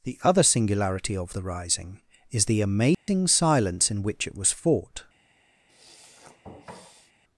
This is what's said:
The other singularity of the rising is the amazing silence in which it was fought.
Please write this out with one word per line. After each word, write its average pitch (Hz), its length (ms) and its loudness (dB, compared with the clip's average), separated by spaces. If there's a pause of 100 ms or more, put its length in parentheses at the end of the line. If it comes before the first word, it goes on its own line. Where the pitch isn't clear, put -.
The 127 200 -8
other 185 180 6
singularity 101 720 2
of 90 200 -6
the 98 80 -6
rising 87 580 -8 (320)
is 110 140 0
the 107 160 2
amazing 143 680 2
silence 120 640 2
in 101 100 -4
which 104 240 -4
it - 100 -12
was 98 140 -2
fought. - 540 -4 (2250)